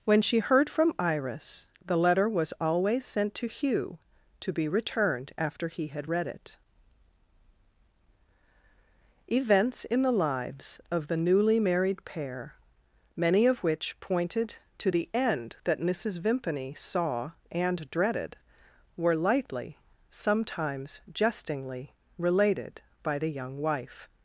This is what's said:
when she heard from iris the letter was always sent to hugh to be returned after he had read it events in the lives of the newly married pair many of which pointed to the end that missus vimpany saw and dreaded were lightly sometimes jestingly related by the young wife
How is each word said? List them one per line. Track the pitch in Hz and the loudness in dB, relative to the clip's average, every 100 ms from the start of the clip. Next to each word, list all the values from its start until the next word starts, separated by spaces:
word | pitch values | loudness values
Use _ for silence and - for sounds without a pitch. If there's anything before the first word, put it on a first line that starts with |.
when | - 214 | 6 4
she | 214 226 | 6 0
heard | - 262 285 | 4 4 4
from | - 330 - | 2 2 2
iris | 175 156 131 120 - - - _ | 0 0 -2 -8 -10 -14 -16 _
the | - 170 | -2 2
letter | 175 180 214 | 4 4 2
was | 202 160 - | 0 -2 -2
always | 160 170 196 247 | 0 2 2 0
sent | - 208 208 | -2 -2 -2
to | - 233 | -4 -8
hugh | - 277 202 - 170 _ _ _ _ | -2 0 0 -2 -10 _ _ _ _
to | - | -4
be | 170 156 | -2 0
returned | 190 226 - 202 123 139 - | -2 -2 0 0 0 -6 -4
after | 156 - 165 | -6 -4 -8
he | - 151 | -6 -6
had | 147 147 | -6 -4
read | 170 156 | -4 -4
it | - - - _ _ _ _ _ _ _ _ _ _ _ _ _ _ _ _ _ _ _ _ _ _ _ _ _ _ - | -8 -16 -20 _ _ _ _ _ _ _ _ _ _ _ _ _ _ _ _ _ _ _ _ _ _ _ _ _ _ -2
events | 240 240 196 240 - | 0 6 6 4 -2
in | - 247 | -2 2
the | 262 | 4
lives | 233 156 131 123 135 - - _ | 4 2 0 -4 -8 -12 -12 _
of | 170 147 | -4 0
the | 165 | 0
newly | 170 190 214 226 | 4 4 6 4
married | 202 180 190 190 | 2 2 0 -2
pair | - 170 135 127 139 - _ _ _ _ _ - | -8 -8 -6 -6 -10 -16 _ _ _ _ _ -2
many | 170 190 240 | 2 6 4
of | 254 | 2
which | 165 160 - - | 0 0 -4 -10
pointed | - 180 175 226 226 - _ - | -2 0 0 -2 -4 -8 _ -4
to | 190 | 0
the | 170 - | 0 0
end | 240 262 143 117 - | 0 0 0 -4 -4
that | - 160 | -2 0
missus | 175 180 220 175 | 0 -2 -4 -2
vimpany | 196 254 - 147 131 | 0 0 -2 -4 -6
saw | 147 - 180 170 120 139 - _ | -10 -4 -2 0 -2 -4 -10 _
and | 170 180 180 151 | -2 -2 -2 -4
dreaded | 160 208 127 80 - _ _ - _ _ - | -2 0 -2 -6 -12 _ _ -20 _ _ -2
were | 170 160 | 0 2
lightly | 180 269 - 127 120 - _ _ _ | 2 0 0 -8 -8 -14 _ _ _
sometimes | - - 214 220 - 151 139 135 - - | -4 0 0 0 -4 -4 -4 -8 -14 -14
jestingly | - 220 - - 143 131 127 143 _ _ - | 0 0 0 -6 -6 -6 -8 -12 _ _ -2
related | 175 180 208 151 117 - _ _ | 2 4 4 2 -6 -14 _ _
by | 156 143 | -4 -2
the | 160 | -4
young | 139 127 139 | -4 -8 -4
wife | 156 143 127 - - _ | -2 -2 -4 -16 -20 _